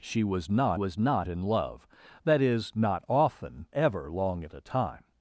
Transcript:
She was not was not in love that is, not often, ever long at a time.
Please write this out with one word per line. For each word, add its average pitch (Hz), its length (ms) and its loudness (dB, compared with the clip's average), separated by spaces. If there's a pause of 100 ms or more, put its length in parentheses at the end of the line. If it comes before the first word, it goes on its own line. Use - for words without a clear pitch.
She - 220 0
was 95 260 0
not 101 320 2
was 98 240 -2
not 107 300 2
in 87 160 -4
love 90 420 -2 (380)
that 151 180 4
is, 120 340 0
not 107 320 0
often, 127 640 -2
ever 98 380 -2
long 90 320 -2
at 76 100 -14
a 71 80 -14
time. 113 420 -4 (180)